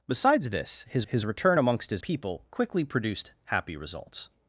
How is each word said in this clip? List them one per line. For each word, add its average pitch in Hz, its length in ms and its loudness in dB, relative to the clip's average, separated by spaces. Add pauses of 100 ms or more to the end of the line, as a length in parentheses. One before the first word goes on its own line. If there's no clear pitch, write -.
Besides 190 420 4
this, 85 400 -4
his 113 180 0
his 107 180 0
return 165 340 4
amongst 123 320 2
his 101 140 -4
people 95 520 -6
quickly 202 340 -2
produced 110 480 -4 (120)
happy 87 320 -2
results. - 520 -12 (200)